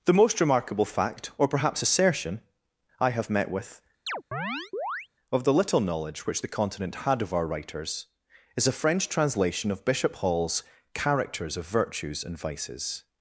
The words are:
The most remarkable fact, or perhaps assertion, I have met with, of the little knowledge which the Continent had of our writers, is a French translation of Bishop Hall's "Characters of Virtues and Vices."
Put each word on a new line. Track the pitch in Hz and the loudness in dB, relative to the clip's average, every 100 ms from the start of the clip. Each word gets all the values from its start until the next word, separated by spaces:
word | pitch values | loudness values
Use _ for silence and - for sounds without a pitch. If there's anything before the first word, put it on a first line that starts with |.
The | - | 6
most | 180 226 - | 6 6 6
remarkable | 160 127 - 104 | 4 4 2 0
fact, | 104 - 101 - - - | 2 2 0 -2 -14 0
or | 139 | 2
perhaps | 156 147 - | 4 0 0
assertion, | - - 190 - - 104 _ _ _ _ _ _ | 0 4 4 2 -4 -6 _ _ _ _ _ _
I | 127 | 0
have | 120 110 | 2 0
met | 104 - | 0 2
with, | 95 - - _ _ - - - - 190 269 370 440 740 - - _ _ | -4 -6 -18 _ _ -10 -10 -8 -6 -6 -6 -8 -6 -6 -6 -10 _ _
of | 131 127 | 0 4
the | |
little | 143 196 160 | 2 4 2
knowledge | 95 80 78 78 - | 2 -2 -4 -6 -6
which | 82 | -4
the | - | -6
Continent | - 101 - 90 - - | -2 -2 -2 -6 -4 -2
had | 127 | 0
of | 98 | 0
our | 87 82 | 0 0
writers, | 78 76 78 78 - - _ _ - _ - | -4 -6 -8 -8 -10 -12 _ _ -20 _ 0
is | - | 0
a | |
French | - 156 180 - | 2 2 2 0
translation | - 147 107 90 - 104 | 0 2 2 0 0 -4
of | 95 - | -2 0
Bishop | - - - | 0 0 0
Hall's | 95 85 82 - - _ _ - | 0 2 0 -4 -8 _ _ -4
"Characters | 147 143 - - 82 90 | 0 0 0 -4 -6 -6
of | 80 | 0
Virtues | 113 101 - 76 73 | 0 0 -2 -6 -6
and | - 85 | -8 -6
Vices." | 80 71 - 62 - - _ _ | -6 -6 -10 -8 -10 -10 _ _